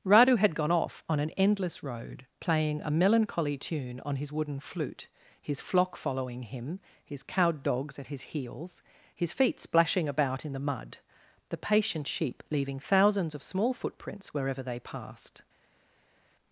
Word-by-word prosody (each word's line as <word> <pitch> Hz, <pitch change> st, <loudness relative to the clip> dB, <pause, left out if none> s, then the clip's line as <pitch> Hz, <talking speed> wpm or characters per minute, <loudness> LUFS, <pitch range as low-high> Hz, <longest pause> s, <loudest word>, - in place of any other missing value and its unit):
Radu 235 Hz, +6 st, +9 dB
had 205 Hz, -6 st, +4 dB
gone 150 Hz, +1 st, +1 dB
off 170 Hz, -1 st, 0 dB
on 155 Hz, -2 st, +1 dB
an 150 Hz, +2 st, 0 dB
endless 195 Hz, -2 st, +1 dB
road, 125 Hz, -1 st, -8 dB
playing 155 Hz, -2 st, +1 dB
a -, -, -4 dB
melancholy 175 Hz, -2 st, +3 dB
tune 130 Hz, -3 st, -5 dB
on 145 Hz, -1 st, -2 dB
his 145 Hz, +1 st, -4 dB
wooden 150 Hz, -2 st, -3 dB
flute, 140 Hz, -, -6 dB, 0.3 s
his 145 Hz, -3 st, -4 dB
flock 185 Hz, 0 st, +2 dB
following 130 Hz, -3 st, -3 dB
him, 125 Hz, -, -7 dB, 0.3 s
his 145 Hz, -2 st, -8 dB
cowed 170 Hz, +1 st, +2 dB
dogs 135 Hz, +3 st, -2 dB
at 135 Hz, -, -9 dB
his 140 Hz, -1 st, -6 dB
heels, 145 Hz, +5 st, -7 dB, 0.3 s
his 175 Hz, -1 st, -1 dB
feet 265 Hz, -2 st, +2 dB
splashing 165 Hz, -1 st, +3 dB
about 135 Hz, -2 st, 0 dB
in 150 Hz, -3 st, -5 dB
the 135 Hz, -, -4 dB
mud, 140 Hz, -2 st, -4 dB, 0.5 s
the -, -, -4 dB
patient 210 Hz, -9 st, +2 dB
sheep 145 Hz, -7 st, -2 dB
leaving 140 Hz, -2 st, -1 dB
thousands 195 Hz, -1 st, +4 dB
of 145 Hz, -, -8 dB
small 215 Hz, +7 st, +1 dB
footprints 205 Hz, -4 st, -7 dB
wherever 135 Hz, -2 st, -2 dB
they 120 Hz, -1 st, -5 dB
passed. -, -, -11 dB
150 Hz, 160 wpm, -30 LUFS, 135-180 Hz, 0.5 s, Radu